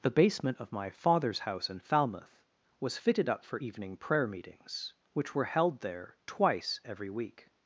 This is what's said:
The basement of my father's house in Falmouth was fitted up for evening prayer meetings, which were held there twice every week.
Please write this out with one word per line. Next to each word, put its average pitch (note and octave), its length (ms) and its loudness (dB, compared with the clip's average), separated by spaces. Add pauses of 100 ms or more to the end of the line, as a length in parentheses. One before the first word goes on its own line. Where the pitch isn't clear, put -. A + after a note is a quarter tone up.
The C3+ 100 2
basement D#3 480 4
of A2+ 120 -10
my G2 180 -4
father's D3+ 500 2
house F#2+ 300 -4
in F#2+ 100 -8
Falmouth C3 640 0 (360)
was C3 180 -4
fitted A3 320 2
up A2 160 -2
for - 160 -8
evening G2+ 400 -8
prayer D3+ 300 0
meetings, - 640 -12 (220)
which D3 180 -2
were C3+ 120 0
held D#3+ 360 2
there F2+ 360 -8 (100)
twice C3+ 580 0
every G2+ 240 -8
week. G#2+ 400 -8 (160)